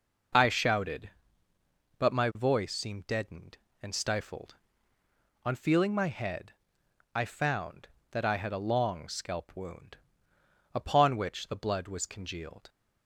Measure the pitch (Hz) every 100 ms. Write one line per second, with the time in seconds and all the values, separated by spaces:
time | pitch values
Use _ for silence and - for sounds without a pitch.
0 | _ _ _ 127 127 - 120 107 90 76
1 | - - _ _ _ _ _ _ _ _
2 | 127 123 120 110 127 127 92 - 110 101
3 | - 113 107 85 98 - _ _ 104 -
4 | - 107 - - - - _ _ _ _
5 | _ _ _ _ 123 127 - 165 196 208
6 | 190 117 104 87 - _ _ _ _ _
7 | _ 120 120 - 147 123 82 - - _
8 | _ 117 110 101 104 98 104 123 117 87
9 | - - - 87 - - 92 80 - -
10 | _ _ _ _ _ _ _ 123 - 143
11 | 143 120 92 - - 101 107 98 90 95
12 | - - 92 85 78 101 - _ _ _